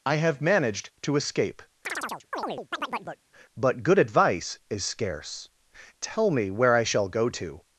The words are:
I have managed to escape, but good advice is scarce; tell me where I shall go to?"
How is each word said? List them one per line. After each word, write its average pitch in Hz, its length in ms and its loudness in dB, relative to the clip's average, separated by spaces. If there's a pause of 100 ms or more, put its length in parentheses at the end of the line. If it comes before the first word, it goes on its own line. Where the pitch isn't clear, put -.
I 143 120 2
have 151 260 0
managed 147 480 2 (140)
to 143 120 0
escape, - 460 -2 (1900)
but 123 260 0
good 170 160 4
advice 120 600 2 (100)
is 104 140 -6
scarce; - 640 -8 (520)
tell 220 300 0
me 107 220 0
where 120 240 4
I 117 80 4
shall 104 240 0
go 113 200 0
to?" 82 340 -8 (160)